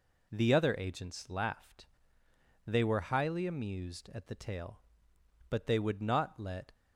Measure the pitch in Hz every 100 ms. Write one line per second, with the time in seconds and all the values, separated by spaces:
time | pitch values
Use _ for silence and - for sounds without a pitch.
0 | _ _ _ 107 117 143 156 104 92 92
1 | 90 - - 92 110 - - - - _
2 | _ _ _ _ _ _ - 113 113 110
3 | - 131 151 170 180 160 104 95 90 87
4 | - - - 104 - 92 85 - _ _
5 | _ _ _ _ - 113 - 113 107 101
6 | 107 131 156 - 95 92 - - _